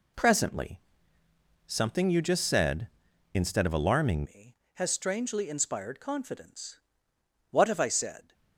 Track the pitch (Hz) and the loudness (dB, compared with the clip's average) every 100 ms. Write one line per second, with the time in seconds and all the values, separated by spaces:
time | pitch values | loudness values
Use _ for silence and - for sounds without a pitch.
0 | _ - 240 214 - 69 - - _ _ | _ 2 4 4 2 -4 -8 -10 _ _
1 | _ _ _ _ _ _ _ - 113 180 | _ _ _ _ _ _ _ -2 0 2
2 | 185 170 170 180 - 120 76 76 113 _ | 2 2 2 0 2 2 2 0 -8 _
3 | _ _ _ 98 90 107 90 80 80 135 | _ _ _ -2 0 0 0 2 2 2
4 | 147 78 71 101 113 _ _ - 185 - | 2 0 -4 -10 -20 _ _ -8 -4 -4
5 | 190 202 247 208 180 151 - 113 98 135 | -4 -4 -4 -4 -4 -4 -4 -4 -6 -10
6 | - 285 - - 82 - - - _ _ | -6 -6 -6 -12 -12 -16 -16 -18 _ _
7 | _ _ _ _ _ 135 208 175 123 - | _ _ _ _ _ 4 4 4 0 0
8 | 110 - _ _ _ | -4 -10 _ _ _